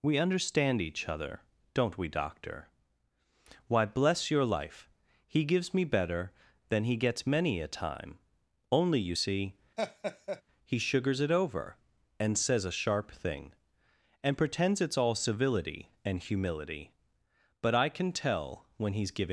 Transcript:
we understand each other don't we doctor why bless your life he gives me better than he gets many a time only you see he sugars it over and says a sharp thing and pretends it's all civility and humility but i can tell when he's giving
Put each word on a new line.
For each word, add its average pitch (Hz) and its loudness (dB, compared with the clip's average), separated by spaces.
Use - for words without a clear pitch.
we 147 4
understand 151 2
each 78 -4
other 78 -6
don't 117 2
we 90 -2
doctor 73 -6
why 113 4
bless 143 2
your 143 4
life 78 -4
he 156 2
gives 175 0
me 185 2
better 92 0
than 107 2
he 123 2
gets 117 0
many 139 0
a 78 -6
time - -8
only 160 4
you 87 0
see 98 -2
he 120 -2
sugars 131 2
it 147 0
over 139 -2
and 107 0
says 110 2
a 87 -2
sharp 104 -2
thing 69 -6
and 139 0
pretends 175 0
it's 156 0
all 120 4
civility 110 -2
and 95 -2
humility 80 -4
but 117 2
i 127 4
can 180 -2
tell 82 -2
when 104 -2
he's 104 -2
giving - -4